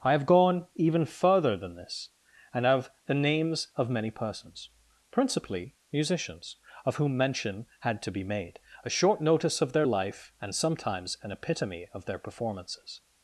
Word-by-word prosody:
I 130 - +5
have 145 -2 +3
gone 180 +1 +7
even 165 -1 +3
further 180 - +4
than 90 -2 -10
this, 90 0 -9 0.4
and 125 0 0
have 130 0 +4 0.2
the - - 0
names 155 +3 +2
of 130 -4 0
many 110 -3 -1
persons, 110 - -9 0.4
principally 140 - -1 0.2
musicians, 145 - -2 0.3
of - - 0
whom 145 -3 +1
mention 125 -4 -1
had 115 -2 -2
to - - -4
be 100 - -5
made, 100 -3 -6 0.2
a - - -6
short 195 0 +4
notice 160 0 +3
of 140 -6 +1
their 155 -1 +4
life 100 -6 -1
and 100 -2 -6
sometimes 105 - -1
an 105 - -9
epitome 95 - -5
of - - -12
their - - -5
performances. 100 -6 -8
130 Hz, 165 wpm, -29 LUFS, 100-160 Hz, 0.4 s, gone